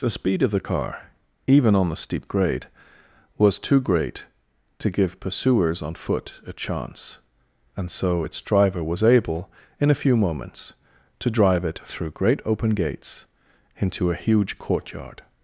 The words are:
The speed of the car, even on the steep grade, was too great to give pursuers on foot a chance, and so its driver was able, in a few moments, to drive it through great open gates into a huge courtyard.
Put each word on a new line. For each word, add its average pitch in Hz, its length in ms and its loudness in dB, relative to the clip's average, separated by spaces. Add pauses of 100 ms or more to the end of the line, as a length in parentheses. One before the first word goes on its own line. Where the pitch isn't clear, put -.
The 123 80 0
speed 180 320 0
of 127 80 2
the 98 180 -2
car, 69 460 -6 (340)
even 127 300 6
on 92 140 2
the 76 80 -4
steep - 320 -6
grade, 82 380 -2 (720)
was 104 220 4
too 139 220 2
great 82 460 -2 (520)
to 101 120 0
give 92 280 0
pursuers 92 640 0
on 80 120 -6
foot - 520 -6
a 90 60 -12
chance, - 640 -10 (560)
and 90 160 -6
so 87 320 0
its - 220 -6
driver 95 420 2
was 87 180 -2
able, 107 460 2 (300)
in 143 120 2
a 139 100 2
few 127 160 2
moments, 82 560 -2 (480)
to 120 100 0
drive 95 340 4
it 80 200 -4
through - 260 -8
great 113 340 0
open 110 260 -2
gates - 560 -4 (500)
into 90 340 -2
a 82 60 -2
huge 107 420 0
courtyard. 76 640 -6 (200)